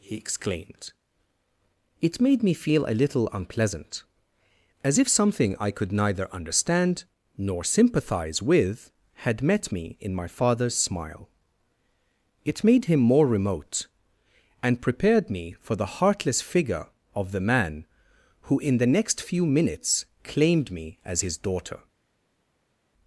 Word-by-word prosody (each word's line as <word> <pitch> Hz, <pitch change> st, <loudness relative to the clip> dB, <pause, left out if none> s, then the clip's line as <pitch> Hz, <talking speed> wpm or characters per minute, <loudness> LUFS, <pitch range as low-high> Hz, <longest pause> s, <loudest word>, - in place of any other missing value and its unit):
he 110 Hz, +2 st, -10 dB
exclaimed. 110 Hz, -, -7 dB, 1.1 s
"It 165 Hz, +1 st, 0 dB
made 260 Hz, 0 st, +4 dB
me 195 Hz, -5 st, +3 dB
feel 155 Hz, -1 st, +1 dB
a 110 Hz, -1 st, -2 dB
little 135 Hz, -5 st, +1 dB
unpleasant, 100 Hz, -4 st, -4 dB, 0.8 s
as 135 Hz, -, +3 dB
if 270 Hz, -, +5 dB
something 205 Hz, -, +3 dB
I 105 Hz, -, -2 dB
could 100 Hz, -1 st, -5 dB
neither 105 Hz, -2 st, -1 dB
understand 170 Hz, -, +1 dB, 0.3 s
nor 95 Hz, -3 st, -4 dB
sympathize 95 Hz, -, +2 dB
with 95 Hz, +5 st, +1 dB, 0.2 s
had 120 Hz, 0 st, -3 dB
met 205 Hz, -, +1 dB
me 85 Hz, -6 st, -8 dB
in 95 Hz, -3 st, -7 dB
my 90 Hz, -1 st, -6 dB
father's 120 Hz, +5 st, 0 dB
smile. 85 Hz, -9 st, -2 dB, 1.2 s
It 150 Hz, +7 st, -4 dB
made 240 Hz, +3 st, +6 dB
him 160 Hz, -4 st, +4 dB
more 130 Hz, +5 st, +6 dB
remote, 100 Hz, -8 st, -2 dB, 0.8 s
and 125 Hz, 0 st, +1 dB
prepared 195 Hz, -, +2 dB
me 85 Hz, -4 st, -7 dB
for -, -, -4 dB
the -, -, -6 dB
heartless 185 Hz, -, +2 dB
figure 175 Hz, -3 st, -2 dB, 0.3 s
of 100 Hz, -1 st, -5 dB
the 100 Hz, -, -3 dB
man 95 Hz, -8 st, 0 dB, 0.6 s
who 140 Hz, -, +1 dB
in 135 Hz, -4 st, +1 dB
the 120 Hz, -, +2 dB
next 215 Hz, -, +2 dB
few 180 Hz, -2 st, -1 dB
minutes 150 Hz, +2 st, +1 dB, 0.2 s
claimed 155 Hz, -, +2 dB
me 80 Hz, -2 st, -12 dB
as 90 Hz, 0 st, 0 dB
his 90 Hz, -5 st, -3 dB
daughter." 90 Hz, 0 st, -6 dB
120 Hz, 135 wpm, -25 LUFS, -, 1.2 s, made